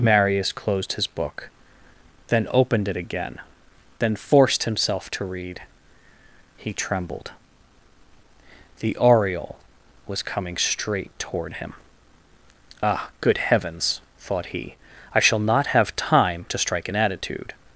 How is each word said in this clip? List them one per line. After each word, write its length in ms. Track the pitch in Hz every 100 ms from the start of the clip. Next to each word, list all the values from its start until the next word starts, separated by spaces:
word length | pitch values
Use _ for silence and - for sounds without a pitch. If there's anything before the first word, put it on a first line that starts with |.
Marius 500 | 117 107 101 98 98
closed 420 | - - 98 95
his 120 | -
book, 460 | - - 73 - - _ - - - - - _ -
then 180 | 117 95
opened 360 | 127 127 113 101
it 100 | 92
again, 380 | 85 90 85 60 - _ _ _ _ _
then 160 | 110
forced 500 | 104 - 143 131 -
himself 480 | - 107 - 95 -
to 140 | -
read; 340 | 95 92 90 90 - _ - - - - - - - -
he 140 | 113
trembled; 600 | 101 - 95 87 58 - - _ _ _ _ _ _ - - _ - - - - -
the 160 | 110 -
aureole 600 | 123 117 101 87 - - - - - - -
was 160 | 98
coming 320 | - - 90
straight 560 | 87 - - - 101 - _
toward 360 | - 87 82
him. 180 | - 82 - - _ _ _ _ _ - _ _ -
"Ah! 280 | 107 95 - _
good 180 | - -
Heavens!" 640 | - 110 87 82 - - _ _
thought 260 | - 95 -
he, 280 | - - - - - -
"I 60 | 110
shall 200 | - 110
not 280 | 107 123 143
have 280 | 120 107
time 500 | - - 151 95 85 -
to 100 | -
strike 300 | - 87 -
an 80 | 101
attitude." 560 | 107 92 - - - - -